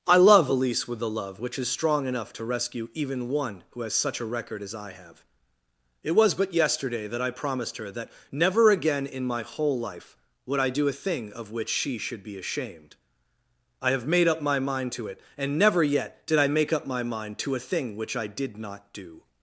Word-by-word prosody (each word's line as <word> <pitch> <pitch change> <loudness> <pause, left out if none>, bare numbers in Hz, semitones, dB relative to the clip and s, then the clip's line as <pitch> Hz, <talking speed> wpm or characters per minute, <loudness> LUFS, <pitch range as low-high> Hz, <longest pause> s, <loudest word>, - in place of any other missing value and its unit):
'I 180 - +9
love 185 -5 +9
Elise 130 -2 +1
with 120 -2 -6
the 115 -1 -2
love 100 -3 -6
which 125 +3 -5
is 125 - -1
strong 150 -4 +1
enough 125 -4 -4
to 115 - -8
rescue 120 -1 -3
even 135 -5 -4
one 125 - -3
who 120 - -9
has 110 -2 -4
such 145 -2 +1
a 120 - -4
record 110 -2 -5
as 100 +1 -7
I 105 -3 -9
have. 90 -3 -19 0.8
It 160 - -2
was 215 +1 +6
but 195 -1 -1
yesterday 140 -9 +1
that 120 +3 -4
I 125 - 0
promised 130 +1 -4
her 110 -3 -8
that 115 +2 -8 0.2
never 190 +9 +6
again 155 -8 +1
in 130 -2 -6
my 120 -2 -2
whole 140 +4 -1
life 120 - -8 0.3
would 140 +1 -1
I 130 -1 +3
do 145 +3 +1
a 140 - +1
thing 140 - -4
of 115 -3 -11
which 115 -1 -4
she 130 -4 0
should 105 -1 -6
be 100 -1 -10
ashamed. 95 - -6 0.9
I - - +3
have 130 -1 -1
made 175 +1 +5
up 160 -1 +2
my 145 -1 +1
mind 130 -2 -2
to 115 -4 -5
it, 95 - -11 0.2
and 140 +1 -1
never 200 -4 +6
yet 145 -1 -1
did 155 -1 +3
I 145 - +6
make 155 +2 +2
up 150 - -1
my 125 -2 -2
mind 110 -3 -6
to 135 -2 -1
a - - -2
thing 125 - -3
which 110 +4 -5
I 115 -3 -2
did 105 +1 -6
not 100 -2 -11
do.' 85 -5 -14
125 Hz, 225 wpm, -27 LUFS, 110-145 Hz, 0.9 s, I